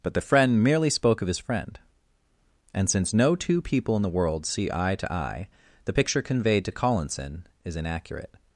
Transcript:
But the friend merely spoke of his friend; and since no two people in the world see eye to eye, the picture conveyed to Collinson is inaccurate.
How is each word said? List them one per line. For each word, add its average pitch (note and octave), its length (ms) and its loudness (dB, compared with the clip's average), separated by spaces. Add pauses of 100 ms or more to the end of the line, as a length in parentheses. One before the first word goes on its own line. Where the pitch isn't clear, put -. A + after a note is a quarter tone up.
But F2+ 100 -4
the F2+ 80 0
friend B2+ 420 4
merely D#3 260 4
spoke A#2 320 2
of F#2+ 60 -2
his F2+ 120 -2
friend; - 400 -6 (920)
and F#2+ 160 0
since F#2+ 240 0
no B2+ 220 4
two F3 260 0
people B2 340 0
in G#2 60 0
the G2+ 80 0
world E2 360 0
see - 260 -4
eye F#2 240 0
to - 160 -8
eye, D2 360 -6 (380)
the G2 80 -4
picture C3+ 320 0
conveyed A2 420 2
to G2+ 60 -4
Collinson D#2 760 -4 (180)
is E2 120 -6
inaccurate. - 580 -8 (220)